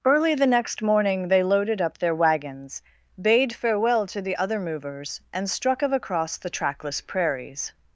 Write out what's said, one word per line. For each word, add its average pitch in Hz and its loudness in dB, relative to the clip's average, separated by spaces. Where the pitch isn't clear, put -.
Early 302 4
the 269 4
next 240 2
morning 202 2
they 185 4
loaded 202 2
up 170 -2
their 170 0
wagons, 143 0
bade 226 2
farewell 226 0
to 202 -6
the 185 -4
other 196 -2
movers, 147 -8
and 196 -4
struck 262 -2
of 269 0
across 180 -2
the 180 -8
trackless 147 -4
prairies. 139 -4